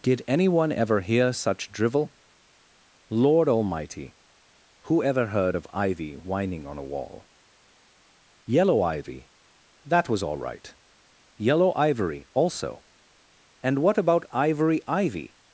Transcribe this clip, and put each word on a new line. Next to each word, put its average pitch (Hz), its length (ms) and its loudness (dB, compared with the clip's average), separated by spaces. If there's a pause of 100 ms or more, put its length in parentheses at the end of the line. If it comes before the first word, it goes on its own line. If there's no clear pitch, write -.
Did 127 260 0
anyone 165 440 2
ever 107 300 2
hear 120 300 2
such - 400 -4
drivel? 127 400 0 (960)
Lord 147 400 4
Almighty! 87 680 -2 (680)
Who 160 180 0
ever 127 240 2
heard 95 280 0
of 85 200 -4
ivy 87 400 -2
whining 90 520 -6
on 71 120 -12
a 69 60 -10
wall? 69 420 -10 (1200)
Yellow 143 360 2
ivy; 69 460 -6 (580)
that 170 220 2
was 101 160 0
all 76 140 -4
right. 62 360 -12 (640)
Yellow 156 400 2
ivory 107 580 0
also. 135 500 -2 (800)
And 135 180 0
what 196 180 4
about 170 340 2
ivory 156 560 0
ivy? 135 480 -4 (180)